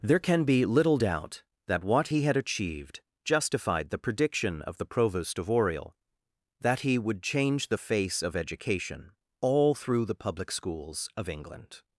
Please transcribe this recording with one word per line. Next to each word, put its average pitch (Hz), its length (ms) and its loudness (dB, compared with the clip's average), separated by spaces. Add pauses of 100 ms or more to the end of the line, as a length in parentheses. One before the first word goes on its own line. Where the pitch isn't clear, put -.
There 139 160 6
can 170 260 4
be 131 200 6
little 147 320 4
doubt 98 480 -2 (240)
that 87 160 0
what 120 260 2
he 151 160 0
had 143 140 2
achieved 82 640 -4 (240)
justified 110 640 0
the 92 100 -4
prediction 110 640 -2
of - 140 -10
the - 80 -6
Provost 92 540 -2
of 90 100 -6
Oriel 101 460 0 (680)
that 127 200 0
he 127 180 2
would 104 240 -2
'change 139 460 -2
the 110 100 0
face 101 440 -2
of 82 140 -4
education 82 760 -6 (300)
all 143 320 4
through 120 320 0
the 98 100 -2
public 92 360 -6
schools 80 640 -6
of 82 140 -6
England'. - 560 -12 (140)